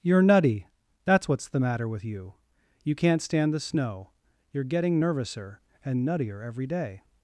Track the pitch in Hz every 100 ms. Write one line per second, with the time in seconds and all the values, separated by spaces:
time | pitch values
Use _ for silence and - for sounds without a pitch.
0 | 175 185 190 202 147 104 - _ _ _
1 | - 190 - 135 - 139 127 117 113 110
2 | 107 101 95 _ _ _ _ _ 151 147
3 | 170 165 - 160 151 151 - 160 123 95
4 | 95 _ _ _ _ 139 131 170 175 165
5 | 165 147 117 113 98 101 _ _ 139 127
6 | 131 175 113 101 117 117 131 180 131 95
7 | _ _